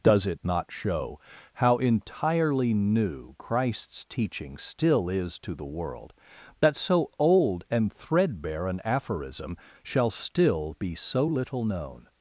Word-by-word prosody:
Does 105 -3 +7
it 90 -4 -2
not 90 0 -1
show - - -4 0.4
how 120 0 +5
entirely 130 +2 +2
new 100 - 0
Christ's 120 -2 -3
teaching 70 0 -5
still 155 - +1
is 90 -2 -3
to - - -7
the 75 - -10
world, 80 +4 -8 0.5
that 155 -1 +6
so 175 0 +2
old 150 - +5
and 110 -3 +1
threadbare 95 - 0
an 95 0 -3
aphorism 65 - -3 0.3
shall 120 -3 +2
still 80 - +1
be 90 -5 -4
so 130 - 0
little 130 -5 -1
known? 75 - -5
110 Hz, 135 wpm, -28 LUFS, 85-135 Hz, 0.5 s, Does